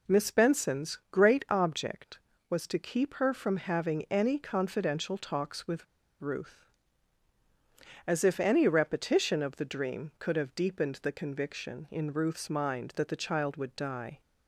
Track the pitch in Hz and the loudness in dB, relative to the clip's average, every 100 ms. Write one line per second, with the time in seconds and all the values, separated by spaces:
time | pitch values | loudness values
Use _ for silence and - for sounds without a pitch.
0 | - 196 - - 240 285 - 139 160 - | 4 2 4 4 6 4 0 -2 -4 -10
1 | _ 185 208 269 - 202 175 - - - | _ 6 6 6 2 2 2 0 -8 -10
2 | - - _ _ _ 170 - 175 - 240 | -16 -20 _ _ _ -4 -2 -6 -2 -2
3 | 277 - 269 254 - 190 - 170 165 156 | -2 0 -2 0 -2 -2 0 -2 0 -2
4 | - 202 220 285 - 196 185 220 170 151 | 0 0 2 -2 -2 -2 0 0 -2 -2
5 | - 190 - 147 143 - - 165 - _ | -4 -6 -4 -4 -4 -8 -6 -8 -8 _
6 | _ _ 143 131 135 - _ _ _ _ | _ _ -6 -6 -8 -18 _ _ _ _
7 | _ _ _ _ _ _ _ _ - - | _ _ _ _ _ _ _ _ -20 -12
8 | - 170 190 - 196 294 254 156 151 151 | -4 2 2 4 4 6 6 4 2 -2
9 | - 359 - 160 143 - 143 139 131 127 | 2 2 2 0 -2 -4 -6 -4 -4 -4
10 | 151 _ - 156 135 - 185 185 143 135 | -10 _ -4 -2 -2 -2 -4 0 -4 -2
11 | 147 - 147 139 143 - - 120 156 160 | -6 -4 -8 -4 -6 -6 -10 -12 -8 -6
12 | 151 147 160 160 - 151 143 127 120 - | -4 0 -2 -2 -4 -2 -2 -4 -6 -4
13 | 151 151 - 160 143 143 135 - 143 127 | -4 -4 -2 -2 -2 -4 -10 -6 -6 -6
14 | 117 147 _ _ | -10 -14 _ _